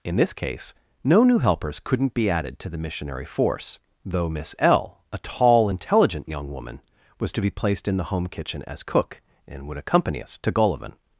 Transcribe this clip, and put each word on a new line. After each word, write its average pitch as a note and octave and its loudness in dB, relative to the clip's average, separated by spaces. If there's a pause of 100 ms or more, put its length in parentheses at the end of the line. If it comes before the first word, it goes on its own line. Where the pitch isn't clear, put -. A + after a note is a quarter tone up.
In F2 -4
this B2 2
case, - -8 (300)
no F3 6
new B3 6
helpers F2 0
couldn't C3 -2
be A2 2
added D2 -2
to - -8
the D#2+ -8
missionary D2 -6
force, - -2 (260)
though F2 -2
Miss D#2+ -6
L., C#3 2 (160)
a - -8
tall, A#2 4
intelligent G2 2
young C#2+ -6
woman, A#1+ -10 (400)
was G#2 -4
to A2 0
be G2 2
placed - -2
in F#2+ 0
the F2 -2
Home F2+ -2
kitchen - -8
as - -10
cook, - -2 (260)
and C#2 -10
would D2 -8
accompany D2+ 0
us - -6
to G#2+ 0
Golovin. F2 0 (260)